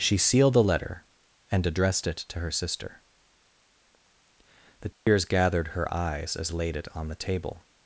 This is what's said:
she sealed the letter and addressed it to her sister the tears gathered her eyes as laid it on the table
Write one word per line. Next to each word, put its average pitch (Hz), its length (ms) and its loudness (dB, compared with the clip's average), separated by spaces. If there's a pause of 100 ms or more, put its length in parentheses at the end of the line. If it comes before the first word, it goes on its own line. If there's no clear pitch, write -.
she - 160 0
sealed 131 380 4
the 120 80 8
letter 92 420 0 (460)
and 92 120 2
addressed 90 440 0
it 82 100 -4
to - 220 -10
her 85 100 -4
sister - 540 -8 (1800)
the 101 100 -8
tears 101 360 2
gathered 90 440 0
her - 240 -4
eyes 80 420 -4
as 80 160 -6
laid 82 240 -4
it 73 200 -6
on 80 120 -6
the 78 60 -8
table - 520 -6 (200)